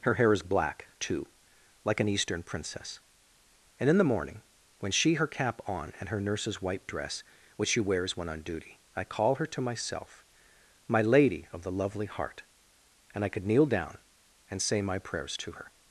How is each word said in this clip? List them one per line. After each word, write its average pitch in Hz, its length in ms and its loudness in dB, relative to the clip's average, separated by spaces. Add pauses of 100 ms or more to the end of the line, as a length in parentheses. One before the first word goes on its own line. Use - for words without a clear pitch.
Her 117 140 4
hair 113 180 6
is 95 80 4
black, 87 460 0 (120)
too, - 280 -4 (580)
like 107 140 2
an 104 100 4
Eastern 98 340 -2
Princess - 560 -10 (800)
and 127 100 2
in 170 80 6
the 165 160 4
morning 85 280 -4 (380)
when 98 120 -4
she 160 240 2
her 156 120 0
cap 127 380 -4
on 82 340 -6
and 95 100 -8
her 104 120 -2
nurse's 104 400 -2
white 95 240 -4
dress, - 380 -6 (340)
which 110 120 0
she - 100 2
wears 95 380 0
when 85 120 -6
on 80 120 -8
duty, 82 380 -10 (160)
I 92 80 -4
call 117 320 2
her 156 100 -2
to - 160 -8
myself, - 640 -6 (600)
"My 110 160 4
Lady 113 500 6
of 90 80 -10
the 92 100 -6
Lovely 98 360 -2
Heart," - 340 -6 (720)
and 104 100 -2
I 98 60 0
could 92 160 -6
kneel 120 220 6
down 90 320 -2 (500)
and 98 100 -6
say 104 220 0
my 95 160 -2
prayers 76 400 -6
to - 140 -10
her. - 200 -16 (180)